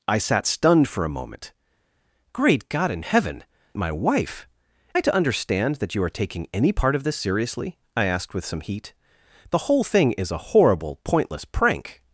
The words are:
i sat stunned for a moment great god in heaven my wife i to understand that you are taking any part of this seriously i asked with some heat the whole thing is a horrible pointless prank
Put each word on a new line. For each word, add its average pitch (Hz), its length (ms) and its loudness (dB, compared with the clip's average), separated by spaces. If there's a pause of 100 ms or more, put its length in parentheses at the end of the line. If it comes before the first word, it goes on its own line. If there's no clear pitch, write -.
i 107 100 0
sat 107 280 0
stunned 160 420 4
for 87 180 -4
a 78 40 -4
moment 64 420 -10 (840)
great 240 340 2
god 156 240 -2
in 85 100 -6
heaven 107 420 0 (340)
my 87 140 -2
wife 135 560 -2 (460)
i 359 100 2
to - 120 0
understand 135 640 0
that - 180 -6
you 101 80 0
are 87 80 0
taking - 420 -6
any 139 200 2
part 135 220 2
of 139 100 -4
this 151 120 -2
seriously 117 640 -4 (160)
i 107 120 2
asked 90 280 -4
with 90 100 -4
some - 160 -8
heat - 320 -10 (580)
the - 160 -2
whole 285 180 2
thing 170 300 4
is 92 180 -4
a 80 80 -4
horrible 87 680 4
pointless - 400 -2
prank - 580 -2 (120)